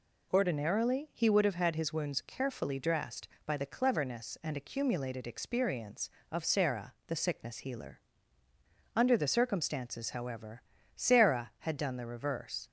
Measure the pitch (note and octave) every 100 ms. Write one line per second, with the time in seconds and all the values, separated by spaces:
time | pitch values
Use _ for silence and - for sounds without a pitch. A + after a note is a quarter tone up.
0 | _ _ _ F#3+ F3+ D3 D3+ G#3 A#3+ C4
1 | D4+ - A3+ G#3 G#3 F3 F3 D#3 D#3+ D#3
2 | D3 C#3 - - C4+ - D3 C#3 D#3+ D#3+
3 | C3+ - - - - D3 C#3 - C4 G3
4 | C3 A#2 - - D#3+ D3 - C4+ C#4+ E3+
5 | C3 C3 A#2+ - - A#3+ A#3 B2+ G#2+ -
6 | - - _ E3 - - D#3+ A2+ A#2 _
7 | - E3 - - B2 - C3+ A#2+ G2 -
8 | _ _ _ _ _ _ _ _ _ -
9 | B3 A3+ D3 - B3 F3+ - C3+ A#2+ A#2+
10 | A2+ B2 B2 A2+ A2 A2+ _ _ _ -
11 | - B3 G3 B2 A#2 _ D#3+ D3 C#3+ B2+
12 | A#2+ A#2+ C#3+ B2+ - - -